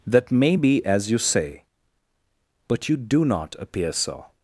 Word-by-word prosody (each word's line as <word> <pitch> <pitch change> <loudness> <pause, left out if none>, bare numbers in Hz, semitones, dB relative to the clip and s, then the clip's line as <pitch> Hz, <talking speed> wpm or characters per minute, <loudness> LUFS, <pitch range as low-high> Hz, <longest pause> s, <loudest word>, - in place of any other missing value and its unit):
That 125 0 +2
may 135 +7 +4
be 140 -7 +3
as 100 +2 0
you 115 - +2
say, 90 -10 -1 1.0
but 120 +3 -2
you 155 - +2
do 140 +5 +1
not 95 - -3
appear - - -5
so." - - -4
125 Hz, 160 wpm, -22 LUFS, 105-140 Hz, 1.0 s, may